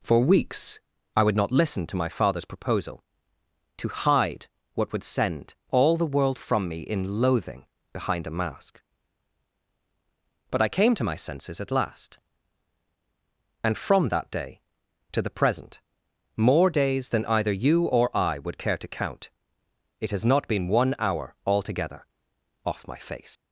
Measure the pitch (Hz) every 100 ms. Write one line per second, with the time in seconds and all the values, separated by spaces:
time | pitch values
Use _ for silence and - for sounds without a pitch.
0 | - 117 135 185 - - - - _ _
1 | _ - 107 101 101 131 165 - 80 92
2 | 82 - 104 87 - - - 110 87 64
3 | _ _ _ _ _ _ _ - 110 -
4 | 147 143 95 - - _ _ - 107 104
5 | - - 104 78 - - _ 127 147 165
6 | 160 139 135 131 - 110 90 82 - 104
7 | 95 104 127 127 - 64 _ _ _ 90
8 | - 87 78 85 87 69 - - _ _
9 | _ _ _ _ _ _ _ _ _ _
10 | _ _ _ _ _ - 107 - 220 240
11 | 101 78 - 71 - 85 101 135 107 -
12 | - - _ _ _ _ _ _ _ _
13 | _ _ _ _ _ _ 113 110 - 196
14 | 131 82 - 85 67 - _ _ _ _
15 | _ - 101 - 135 87 - - _ _
16 | _ _ _ - 113 147 185 151 139 135
17 | 127 113 104 110 104 98 127 170 - 123
18 | 120 104 90 73 82 - 113 90 - -
19 | 90 64 - _ _ _ _ _ _ _
20 | 107 98 117 139 - 104 90 110 131 127
21 | 104 85 65 _ - 101 101 92 78 71
22 | - _ _ _ _ _ 87 - - 64
23 | - 65 - - _